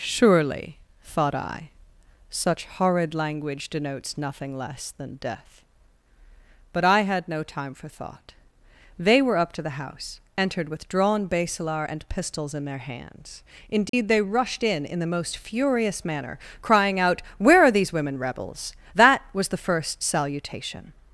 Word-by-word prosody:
Surely, 165 - +3 0.3
thought 145 -4 -1
I, 155 +4 -8 0.6
such - - -1
horrid 175 -4 0
language 150 -3 -5
denotes 145 -5 -6
nothing 140 -1 -7
less 130 0 -9
than - - -12
death; - - -10 1.1
but 175 - -2
I 195 +4 +7
had 190 -4 -2
no 155 -2 -5
time 140 -3 -9
for 155 - -15
thought 155 - -16 0.6
they 220 +9 +6
were 245 -5 +2
up 170 0 0
to - - -8
the 155 -4 -7
house 140 -3 -10 0.2
entered 185 -4 -1
with 155 0 -11
drawn 200 +2 +1
basilar 170 -3 -2
and 155 0 -7
pistols 155 -5 -6
in 145 -1 -6
their 140 -1 -7
hands: 125 - -14 0.3
indeed 215 +2 0
they 220 -1 +5
rushed 235 +4 -1
in 195 -11 0
in 175 +5 -6
the 165 - -3
most 170 -1 -3
furious 235 -6 -1
manner, 145 -6 -6 0.2
crying 200 -4 +4
out, 180 -1 +2 0.2
'Where 320 - +9
are 270 - +8
these 200 -5 +2
women 145 -5 -3
rebels?' 130 -1 -7 0.2
That 250 +4 +9
was 195 -1 -1
the 185 - -6
first 165 -6 -2
salutation! 145 0 -4
170 Hz, 155 wpm, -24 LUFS, 145-200 Hz, 1.1 s, Where